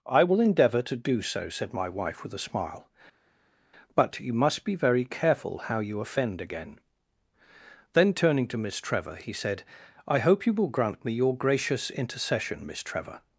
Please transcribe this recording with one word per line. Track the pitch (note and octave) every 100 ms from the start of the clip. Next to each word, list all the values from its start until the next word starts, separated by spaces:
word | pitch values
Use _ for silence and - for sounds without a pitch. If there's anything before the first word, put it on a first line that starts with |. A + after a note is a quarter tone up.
| -
"I | B2+
will | F3 F#3+
endeavour | A3+ E3 B2 A#2+
to | B2
do | B2 C#3 A#2+
so," | G2 - F2
said | - G#2+
my | F#2+ F#2
wife | F#2 F2 -
with | G#2+
a | G2
smile, | - A2 E2 - - _ - _ _ _ _ _ _ - _
"but | - B2 -
you | B2+
must | A#2 D3 -
be | -
very | F#3+ C3 B2
careful | B2+ - E3 C#3 - -
how | - A2+
you | G#2 G#2
offend | G2 - B2 F2+
again." | F2+ E2 D2+ - _ _ _ _ _ _ _ - - - _
Then | D#3+ G3
turning | F#3 E3 C#3 B2
to | A#2
Miss | G#2+ -
Trevor, | - G2+ F2+ D#2+
he | -
said, | G#2 G#2+ G2 - - - - -
"I | C#3+
hope | C3 G3 A#3
you |
will | G#3+ F3+
grant | A#2+ A2 -
me | A#2
your | A2+ C3 B2+
gracious | C3 C#3 - C3+ -
intercession, | - B2 - - A2+ - -
Miss | D2+ -
Trevor?" | - - - - _